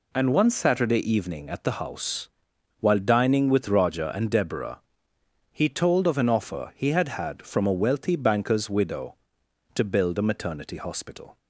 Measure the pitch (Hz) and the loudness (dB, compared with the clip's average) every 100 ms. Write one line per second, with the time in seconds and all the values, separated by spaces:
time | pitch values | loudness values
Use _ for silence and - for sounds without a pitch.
0 | _ 131 131 147 233 - 151 123 117 117 | _ 0 2 4 2 2 2 2 2 2
1 | - 110 87 78 73 87 - - 69 - | 2 0 0 -8 -6 -4 -4 -4 -8 -8
2 | - - - _ _ _ _ _ 107 104 | -8 -8 -10 _ _ _ _ _ 2 2
3 | 101 117 127 139 139 131 117 101 90 82 | 4 4 4 4 4 2 4 2 2 0
4 | 78 101 110 107 87 78 58 62 _ _ | -4 -4 0 0 -2 -6 -8 -12 _ _
5 | _ _ _ _ _ - 151 - 175 180 | _ _ _ _ _ -2 -2 0 2 2
6 | 180 143 120 113 - 71 62 _ 139 165 | 0 2 2 0 -2 -10 -10 _ -2 0
7 | 156 - 82 - - - 101 92 110 143 | -2 -4 -8 -8 -4 0 2 2 0 0
8 | - 170 120 104 - 110 104 101 90 73 | -2 0 2 0 0 -2 0 -2 0 -4
9 | 64 - _ _ _ _ _ - 104 98 | -10 -14 _ _ _ _ _ -4 0 0
10 | 90 87 107 104 92 76 - 82 90 - | 0 0 -2 -2 -6 -8 -10 -10 -8 -8
11 | - - - _ | -12 -16 -20 _